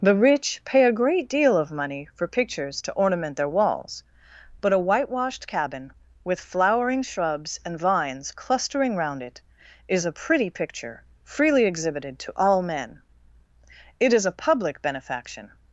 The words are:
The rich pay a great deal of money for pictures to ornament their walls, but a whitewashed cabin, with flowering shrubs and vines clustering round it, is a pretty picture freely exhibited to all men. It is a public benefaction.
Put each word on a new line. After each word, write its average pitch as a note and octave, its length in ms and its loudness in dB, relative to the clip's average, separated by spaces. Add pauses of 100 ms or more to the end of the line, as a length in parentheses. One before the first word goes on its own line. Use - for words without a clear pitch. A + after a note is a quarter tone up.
The G3 120 6
rich C#4 500 2
pay C4 200 6
a A#3+ 120 2
great C#4 320 0
deal C#4 260 4
of D#3 160 0
money C#3+ 440 -6
for E3+ 120 -4
pictures D#3+ 540 -4
to - 140 -8
ornament F3 420 0
their C#3+ 140 -2
walls, D#3+ 520 -2 (600)
but G3 100 2
a F#3+ 60 4
whitewashed B3 680 -2
cabin, C3+ 460 -4 (320)
with F3+ 160 -2
flowering A#3+ 640 0
shrubs D#3 640 -4
and E3+ 120 -6
vines D3+ 540 -2
clustering B3+ 640 -2
round C#3+ 260 -2
it, B2 200 -12 (480)
is F3+ 160 0
a E3 80 -2
pretty B3+ 380 0
picture - 520 -8 (220)
freely C#4+ 400 2
exhibited D3+ 560 -4
to - 160 -10
all F#3+ 260 4
men. C#3+ 400 -6 (960)
It B3 140 6
is G#3+ 120 4
a - 140 -2
public A3+ 420 0
benefaction. B2+ 720 -6 (220)